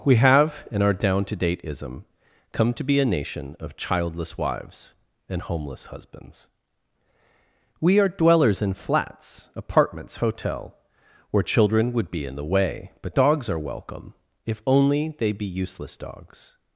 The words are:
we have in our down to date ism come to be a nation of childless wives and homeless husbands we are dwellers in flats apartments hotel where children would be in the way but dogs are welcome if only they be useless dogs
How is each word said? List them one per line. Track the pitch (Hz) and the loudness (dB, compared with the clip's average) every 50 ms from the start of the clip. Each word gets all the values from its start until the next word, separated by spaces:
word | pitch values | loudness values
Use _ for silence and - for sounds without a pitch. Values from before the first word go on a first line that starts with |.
| - | 6
we | 143 127 | 6 6
have | 113 131 131 131 143 151 160 - - - - | 6 8 6 6 6 4 4 -2 -12 -14 -4
in | 110 101 | 0 2
our | 101 104 98 | 2 2 2
down | 98 - 98 95 98 101 | 2 2 2 2 2 0
to | - 107 | -2 -2
date | 85 92 85 87 - - | 0 0 0 0 -2 -4
ism | 78 73 - - 64 64 87 98 _ _ _ _ _ _ _ _ _ - | -8 -8 -8 -8 -10 -10 -12 -14 _ _ _ _ _ _ _ _ _ 0
come | - 113 120 120 | 0 2 2 0
to | - 135 | -2 -2
be | 135 139 139 | 0 2 2
a | 139 | 2
nation | 123 92 76 71 - - 76 71 67 80 _ | 2 0 0 -2 -4 -6 -8 -8 -8 -10 _
of | 80 71 - | -10 -10 -8
childless | - - - 95 90 87 85 80 85 82 - - | -10 -4 -2 0 0 0 -2 -2 -4 -6 -6 -4
wives | - 80 69 62 50 - - - - - - _ _ _ _ _ _ _ - | -4 -2 -2 -2 -4 -8 -12 -14 -18 -18 -18 _ _ _ _ _ _ _ -6
and | 95 85 - | -6 -6 -4
homeless | - 92 80 76 71 65 - - | -4 -4 -4 -4 -6 -8 -10 -12
husbands | - - - - _ - - - - - - - _ _ _ _ _ _ _ _ _ _ _ _ _ _ _ _ _ _ _ _ _ _ _ _ _ _ _ | -14 -14 -14 -14 _ -18 -18 -18 -18 -20 -20 -20 _ _ _ _ _ _ _ _ _ _ _ _ _ _ _ _ _ _ _ _ _ _ _ _ _ _ _
we | 156 175 190 208 | 2 4 4 4
are | 202 190 | 4 2
dwellers | 196 - 160 165 170 165 151 113 98 - 110 | 0 2 4 6 6 6 6 4 4 2 0
in | 98 95 | -2 -2
flats | - - - 143 151 90 - - _ - - - - - _ _ | -4 -2 -2 0 0 -2 -4 -12 _ -16 -14 -14 -16 -18 _ _
apartments | - - - - 156 113 - - 82 - - - | -14 -12 2 2 2 2 4 -2 -12 -12 -12 -6
hotel | - 120 113 107 - - 98 76 60 52 - _ _ _ _ _ _ _ _ _ _ _ _ | -2 -2 -2 -2 -2 -6 -6 -4 -4 -10 -14 _ _ _ _ _ _ _ _ _ _ _ _
where | - 104 92 | 0 0 0
children | - - 120 107 101 110 110 110 123 | 2 4 4 4 4 4 2 2 2
would | 120 120 98 - | 0 -2 -2 -2
be | - 80 69 | -4 -6 -6
in | 65 67 | -4 -6
the | 71 73 | -6 -4
way | 78 92 98 98 80 57 52 - - _ _ | 0 2 2 2 0 -2 -8 -12 -16 _ _
but | - 90 - | -10 -2 2
dogs | 135 127 143 156 156 120 - | 2 4 4 2 0 -2 -4
are | 87 80 | -4 -4
welcome | 76 69 57 55 - - - - - 92 - _ _ _ _ _ _ | -4 -6 -8 -8 -10 -12 -14 -14 -14 -16 -20 _ _ _ _ _ _
if | - 110 - _ | -6 -6 -4 _
only | 131 135 139 139 139 143 147 151 160 151 | 2 4 4 4 4 2 0 -2 -4 -4
they | - 117 104 104 | -2 -2 -2 0
be | 104 104 | -2 -6
useless | 98 87 92 92 - - - 76 71 - | -4 -2 -4 -4 -4 -6 -10 -12 -12 -10
dogs | _ - - - - 85 _ - - - - _ _ _ _ _ | _ -12 -12 -12 -14 -18 _ -20 -20 -20 -20 _ _ _ _ _